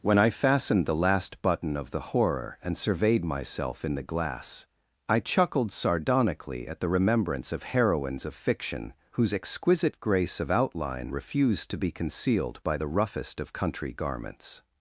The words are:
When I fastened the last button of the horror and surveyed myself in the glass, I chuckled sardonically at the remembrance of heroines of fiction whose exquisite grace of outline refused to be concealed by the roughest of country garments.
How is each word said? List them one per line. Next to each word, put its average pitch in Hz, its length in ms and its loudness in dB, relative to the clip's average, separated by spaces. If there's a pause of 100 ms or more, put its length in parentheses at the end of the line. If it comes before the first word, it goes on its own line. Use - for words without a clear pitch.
When 104 140 6
I 110 140 6
fastened 131 560 2
the 80 80 2
last 90 480 0
button 82 340 0
of 69 140 -6
the 76 180 -6
horror 73 540 0
and 87 120 -2
surveyed 104 480 2
myself 69 640 -4
in 76 80 0
the 69 80 -2
glass, 78 640 -6 (420)
I 117 120 4
chuckled 139 520 2
sardonically 82 960 0
at 80 120 -8
the 90 100 0
remembrance 92 640 2
of 80 100 -4
heroines 78 640 0
of 76 80 -6
fiction - 600 -4 (180)
whose 113 200 2
exquisite - 680 0
grace 92 400 2
of 73 100 -2
outline 71 600 -2
refused 107 600 -2
to 90 60 -2
be 90 140 0
concealed 82 720 -2
by 78 140 0
the 73 100 -2
roughest 78 540 -2
of 73 140 -8
country 76 400 -4
garments. 60 680 -8 (200)